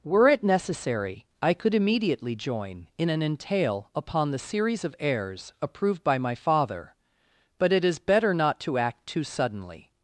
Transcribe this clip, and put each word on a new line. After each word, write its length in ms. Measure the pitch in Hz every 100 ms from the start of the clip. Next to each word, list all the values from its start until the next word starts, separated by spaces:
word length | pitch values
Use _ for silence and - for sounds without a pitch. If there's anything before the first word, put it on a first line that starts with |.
Were 240 | 151 196 254
it 140 | 285
necessary, 840 | 202 190 - 165 135 113 98 98 _ _
I 120 | 156
could 220 | 180 220
immediately 600 | 214 202 226 208 135 120
join 520 | 113 139 113 98 90 85 -
in 120 | 170
an 120 | 160
entail 680 | 156 151 - 196 139 101 -
upon 360 | - - 160 147
the 80 | 135
series 460 | - 208 220 226
of 120 | 160 -
heirs 540 | 147 120 98 95 - _
approved 400 | 147 - 202 180
by 140 | 151 131
my 160 | 127
father; 640 | 120 - 156 127 90 82 _ _ _ _ _ _ _
but 140 | 180
it 120 | 185
is 160 | 180 160
better 340 | - 208 214
not 260 | 170 151 -
to 180 | - 127
act 280 | 120 - -
too 180 | 165
suddenly.' 680 | 143 - 123 104 90 80 - _